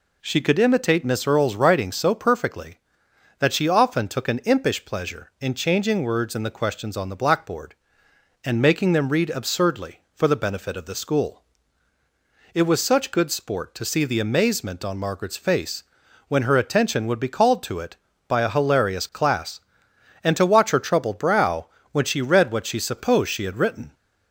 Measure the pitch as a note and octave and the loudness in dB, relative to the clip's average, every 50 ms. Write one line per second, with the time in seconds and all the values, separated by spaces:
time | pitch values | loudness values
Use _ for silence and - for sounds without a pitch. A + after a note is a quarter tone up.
0 | _ _ _ _ _ - - D#3 - - C#3+ E3+ A#3 B3 C4 - - - D#3+ E3+ | _ _ _ _ _ -2 -2 0 2 2 2 4 4 2 2 2 2 2 0 0
1 | B2+ B2+ B2+ A#2+ - C#3 C#3+ D3+ D3 B2+ G2+ G#2 C3 D#3+ F#3 D3+ G#2 F#2 - - | 2 -2 -2 -2 0 2 2 2 2 0 0 4 4 4 4 4 0 -4 -6 -2
2 | - E3+ A3 A3+ - A#3+ A#3+ - - - - - D#2+ D#2+ E2+ _ _ _ _ _ | 0 0 0 0 0 0 0 0 -2 -6 -6 -10 -16 -16 -18 _ _ _ _ _
3 | _ _ _ _ _ _ _ _ C#3 C3+ - - D3+ D#3 F3+ G#3 B3 B3+ - C#3+ | _ _ _ _ _ _ _ _ -2 0 0 0 0 2 4 4 4 4 2 -4
4 | G#2+ F#2+ - C3 - - A#2 B2 - G#3+ C4 C4+ C4+ C3 A2+ - _ - - F#2+ | -4 -2 -4 -4 -2 -2 -4 -2 2 2 2 2 2 -2 -2 -2 _ -8 -8 -6
5 | F2+ - - E2 E2 _ _ _ C#3 C3 B2 - - E3 F3 G3+ G3 A3 G#3+ G3 | -6 -8 -10 -12 -18 _ _ _ -6 -4 -4 -2 0 0 0 0 0 0 -2 0
6 | C#3 A#2 A2+ A#2 A#2 A2 - A#2 A2 A2 - - A#2 G#2+ - - - G#2+ G2 G2+ | 0 0 0 -2 -2 -2 -4 -4 -4 -4 -4 -2 -2 -2 -2 -4 -8 -8 -6 -6
7 | F#2+ F#2+ G2 F2+ B2 C#3+ D#3 - - - F2+ D2+ D2+ - - _ _ _ _ _ | -6 -6 -6 -2 0 0 0 0 -2 -12 -10 -10 -12 -16 -20 _ _ _ _ _
8 | _ _ _ _ _ _ _ _ - C3 A#2+ A#2 B2+ D3 E3+ - G3+ F#3 E3+ D#3 | _ _ _ _ _ _ _ _ -4 -2 0 4 4 4 4 4 2 2 2 2
9 | C#3+ C3 C#3+ D#3+ E3+ - - C3 A#2 - - - F3+ F3 C#3 A2 F#2 - - _ | 2 0 0 -2 -2 -2 -4 -6 -6 -6 0 0 0 0 0 -4 -12 -14 -14 _
10 | _ _ _ _ D3 D3 D3 A2 - G2+ G2 F#2+ - G2+ F2+ F#2+ E2+ F#2 F#2 - | _ _ _ _ 2 2 2 0 0 -4 -4 -4 -6 -8 -8 -8 -10 -10 -10 -10
11 | - - D3+ D3 A2+ D#2+ - _ _ _ _ _ _ _ _ _ _ _ _ _ | -6 -2 -2 -2 -2 -2 -8 _ _ _ _ _ _ _ _ _ _ _ _ _
12 | _ _ _ _ _ _ _ _ _ _ _ E3 E3+ E3 E3 - - - B3+ C4+ | _ _ _ _ _ _ _ _ _ _ _ 0 2 2 2 0 2 2 2 2
13 | C4 - - E3+ E3+ D3+ - - _ - G#2 F2+ D#2 - _ - A2+ - - D#3+ | 2 0 -2 -2 0 0 -4 -10 _ -6 -6 -6 -6 -10 _ -10 -8 -4 -2 -2
14 | D3+ B2+ A#2+ A2 G#2+ G#2+ A#2+ D#3 G#3+ A#3+ A3 - - G2+ F2+ F2 - G2 G2 G2 | 0 0 0 0 0 0 0 2 2 0 0 -4 -6 -8 -8 -6 -6 -6 -6 -4
15 | G2+ G2 G2 - G#2 F#2 - - - F#3 F#3 A2+ E2 - - - _ _ _ _ | -4 -6 -4 -6 -8 -10 -10 -6 -2 0 0 0 -2 -6 -10 -12 _ _ _ _
16 | _ _ - _ _ _ C#3+ C#3 A#2 B2 C#3 C3 A#2+ - - G#3 A#3 A3+ - A#2+ | _ _ -20 _ _ _ 0 0 2 4 2 2 2 2 2 0 0 2 -2 -4
17 | A2 A2+ A#2+ A2+ B2 B2 - - G#3+ B3 B3+ B3 - - G2+ E2+ E2 E2+ - _ | -2 -2 -2 -2 -4 -6 0 2 4 4 4 0 -2 -8 -8 -8 -8 -10 -14 _
18 | _ _ _ _ _ _ B2 A#2 A#2 A2+ - D3 C#3+ C#3 C#3+ C3+ A2 G2 F#2 F2+ | _ _ _ _ _ _ 0 0 0 0 0 0 2 2 2 2 2 0 -2 -4
19 | - - - - D3+ C#3+ B2+ E2+ D#2+ - - - _ _ _ _ _ _ _ _ | -8 -10 -4 -2 0 0 0 0 -4 -12 -16 -16 _ _ _ _ _ _ _ _
20 | _ _ _ _ - E3 D#3+ - F#3 F3+ G#3 A3 A3 - - C3 - - F3 D#3+ | _ _ _ _ -2 -2 2 2 4 6 6 4 4 4 0 0 0 2 0 0
21 | - A2 G2+ - - E3 G3+ G#3+ D3 F#2 E2 E2 - _ _ _ _ _ - D3 | 0 -2 -4 -2 0 2 2 2 2 2 0 -4 -8 _ _ _ _ _ -2 -2
22 | C#3 - - D3 B2+ B2+ E3 G3 E3+ A#2+ A2 A2 - - - A2 - - - - | -2 0 -2 -4 0 4 4 4 4 4 0 -4 -4 -4 -6 -6 -4 -6 -8 -4
23 | - - B3 G3 G#2 - - - G2+ F#2+ F2+ A2 E3 A3+ - - - D2 _ _ | 0 2 2 2 2 0 -4 -4 -6 -6 -2 -2 -2 -2 -2 -8 -16 -18 _ _
24 | _ _ _ _ _ _ | _ _ _ _ _ _